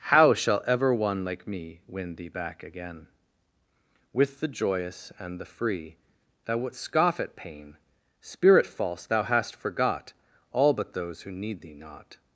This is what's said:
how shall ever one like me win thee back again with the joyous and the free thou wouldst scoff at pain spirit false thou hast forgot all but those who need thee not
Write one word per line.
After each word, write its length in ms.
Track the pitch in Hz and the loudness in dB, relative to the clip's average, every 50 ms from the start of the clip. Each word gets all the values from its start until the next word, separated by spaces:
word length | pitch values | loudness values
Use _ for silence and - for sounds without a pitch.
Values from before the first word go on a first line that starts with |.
| - | 2
how 280 | - 151 156 160 143 117 | 6 8 8 8 8 6
shall 280 | - - 117 104 101 - | 4 2 0 0 0 2
ever 260 | - 127 123 135 131 123 | 0 0 2 4 2 2
one 300 | 110 107 101 98 95 92 | 2 2 0 0 -2 -2
like 240 | 90 90 87 - | -4 -6 -6 -8
me 340 | 107 101 90 82 82 80 85 _ | -8 -8 -8 -8 -10 -14 -18 _
win 280 | - 92 95 92 87 85 | -10 -8 -8 -6 -6 -8
thee 120 | - 87 | -10 -12
back 360 | 85 82 92 87 82 82 - - | -10 -8 -6 -6 -6 -8 -10 -16
again 440 | 82 80 90 87 87 85 80 80 _ _ _ _ _ _ _ _ _ _ _ _ _ _ _ _ _ _ _ _ _ | -14 -12 -10 -10 -10 -12 -14 -18 _ _ _ _ _ _ _ _ _ _ _ _ _ _ _ _ _ _ _ _ _
with 280 | _ 117 139 135 - - | _ 2 2 2 0 -8
the 80 | 160 | -8
joyous 640 | 151 135 - 113 98 95 92 90 90 90 - - - - | -8 -4 -2 0 0 0 0 -2 -6 -10 -14 -18 -20 -16
and 220 | - 98 90 90 87 | -12 -10 -10 -8 -10
the 60 | 87 | -10
free 520 | - - - 117 113 101 85 80 80 82 _ _ _ _ _ _ _ _ _ _ | -14 -8 -4 -2 -2 -2 -4 -6 -12 -16 _ _ _ _ _ _ _ _ _ _
thou 120 | - 113 | -4 -4
wouldst 240 | 117 123 127 - - | -4 -4 -6 -8 -10
scoff 380 | - - - 156 170 180 - - | -14 -2 2 2 2 2 0 -2
at 160 | 104 - _ | -8 -8 _
pain 420 | - - 87 78 73 73 73 78 _ _ _ _ _ _ _ _ _ | -14 -14 -14 -12 -14 -16 -18 -20 _ _ _ _ _ _ _ _ _
spirit 460 | - - - _ - 190 196 165 - | -20 -20 -6 _ 6 8 8 8 6
false 400 | - - - 104 87 87 - - | 2 -4 -4 -4 -4 -4 -8 -4
thou 180 | _ 113 110 101 | _ 0 0 2
hast 320 | - 120 117 107 - - | 2 0 0 0 -2 -14
forgot 580 | _ - 104 87 - 127 120 87 71 - - - _ _ _ _ _ _ _ | _ -8 -6 -2 0 0 0 0 -4 -8 -16 -20 _ _ _ _ _ _ _
all 220 | - 123 139 147 131 | 0 4 4 4 4
but 200 | 107 98 - - | 2 -4 -4 -4
those 280 | 90 87 87 85 - | -6 -6 -6 -8 -10
who 100 | - 104 | -10 -10
need 300 | 92 92 101 110 107 90 | -8 -6 -6 -6 -8 -8
thee 120 | - 82 73 | -12 -16 -16
not 440 | 71 78 76 73 - - _ - _ _ _ _ | -16 -16 -16 -16 -16 -18 _ -20 _ _ _ _